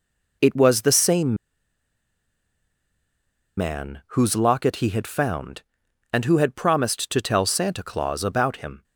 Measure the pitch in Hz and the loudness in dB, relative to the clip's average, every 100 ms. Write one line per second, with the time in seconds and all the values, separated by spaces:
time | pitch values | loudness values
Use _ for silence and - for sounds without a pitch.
0 | _ _ _ _ 139 135 131 117 143 - | _ _ _ _ 2 6 4 6 2 2
1 | - 175 147 110 _ _ _ _ _ _ | 2 2 0 -2 _ _ _ _ _ _
2 | _ _ _ _ _ _ _ _ _ _ | _ _ _ _ _ _ _ _ _ _
3 | _ _ _ _ _ - 85 73 69 71 | _ _ _ _ _ -4 -4 -4 -8 -14
4 | _ - 117 110 117 127 139 - 117 107 | _ 0 2 2 2 2 -2 0 -2 -2
5 | - - 139 80 67 67 _ _ _ _ | -4 -4 -2 -4 -8 -16 _ _ _ _
6 | _ 120 120 165 147 - 175 160 120 - | _ -4 2 2 2 0 0 0 0 -4
7 | - 127 - 101 95 - 190 185 - 82 | -4 -4 0 0 0 -2 -4 -6 -8 -4
8 | 69 73 98 117 131 - 78 69 _ | -4 -2 -4 -2 -2 -4 -14 -16 _